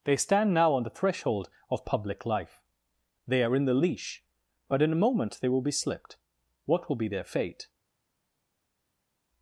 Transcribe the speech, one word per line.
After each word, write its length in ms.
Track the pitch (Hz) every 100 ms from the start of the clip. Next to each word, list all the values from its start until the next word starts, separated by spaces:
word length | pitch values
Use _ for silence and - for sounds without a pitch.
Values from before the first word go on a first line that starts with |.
They 140 | - 139
stand 360 | - 196 214
now 200 | 165 165
on 100 | 135
the 60 | 110
threshold 600 | - 190 - 135 104 92 _ _
of 160 | 117
public 400 | - 123 101 98
life. 360 | 117 107 87 - _ _ _ _ _ _ -
They 160 | 127
are 120 | 117
in 100 | 131
the 100 | 139
leash, 480 | 127 175 123 - - _ _ _ _ _
but 140 | 135
in 100 | 151
a 120 | 165
moment 360 | 220 240 110 -
they 80 | 127
will 120 | 131
be 100 | 135
slipped. 460 | - - - - - _ _ _ _
What 220 | - 175 -
will 80 |
be 140 | 123 110
their 160 | 98
fate? 440 | 87 147 95 - - _ _ _ _ _ _ _ _ _ _ _ _ _ _ _ _ _